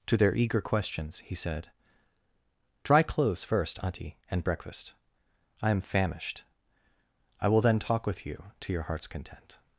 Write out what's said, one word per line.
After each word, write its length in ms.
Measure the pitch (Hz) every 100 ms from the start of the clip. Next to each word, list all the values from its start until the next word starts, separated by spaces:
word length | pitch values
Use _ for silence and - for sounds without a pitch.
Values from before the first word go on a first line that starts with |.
| -
To 100 | 113
their 180 | 101
eager 260 | 107 120 110
questions, 580 | - 107 - - 78 -
he 160 | -
said: 340 | 90 87 76 - _ _ _ _ _ _ _ _ _ _ _
"Dry 200 | - 147
clothes 400 | 160 - 127 87
first, 360 | - 104 80 -
Auntie, 340 | 92 - 82 - _
and 140 | 92
breakfast. 500 | 90 82 - - - _ _ _ _ _ _ _
I 80 | 107
am 100 | 101
famished. 640 | - 98 92 - - - _ _ _ _ _ _ _ _ _ _
I 80 | 104
will 120 | 110
then 180 | 117 110
talk 280 | - 113 -
with 200 | 92 -
you 260 | - 95 _
to 120 | -
your 100 | 87
heart's 220 | 78 80 -
content." 540 | 76 67 - - - _